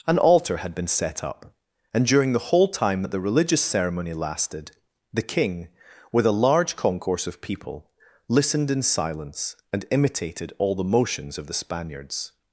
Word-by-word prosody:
An 165 +1 +4
altar 175 0 +6
had 90 -2 -7
been 90 +1 -5
set - - 0
up, - - -10 0.4
and 120 +3 +2
during 135 0 +5
the 120 - -1
whole 180 +3 +6
time 100 - -1
that 95 - -5
the 95 - -2
religious 155 - +3
ceremony 90 - -1
lasted, 75 -1 -4 0.4
the - - -1
king 85 -2 -2 0.5
with 120 0 +4
a 110 -1 +3
large 165 +7 +4
concourse 90 0 -1
of - - -9
people, - - -10 0.4
listened 145 +3 +3
in 135 -1 0
silence 80 - -1 0.2
and 100 -1 -3
imitated 85 - -1
all 100 0 0
the 95 -1 -3
motions 100 - 0
of 75 - -10
the - - -11
Spaniards. 75 -5 -6
100 Hz, 170 wpm, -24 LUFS, 85-140 Hz, 0.5 s, altar